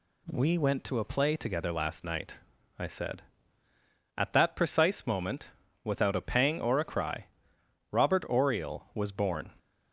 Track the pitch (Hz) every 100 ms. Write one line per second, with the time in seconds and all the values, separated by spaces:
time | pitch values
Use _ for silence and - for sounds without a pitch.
0 | _ _ - - 147 175 143 139 - 123
1 | 104 - 147 156 - 87 85 82 78 -
2 | 87 80 - - _ _ _ - 90 -
3 | 87 - - _ _ _ _ _ _ _
4 | _ - - 135 165 - 165 - 170 -
5 | - 98 90 135 - - _ _ 110 101
6 | 101 92 - 123 139 160 117 135 - -
7 | 80 80 - _ _ _ _ _ _ 110
8 | 143 185 - 123 139 107 76 76 - 110
9 | 101 98 101 82 - - _ _ _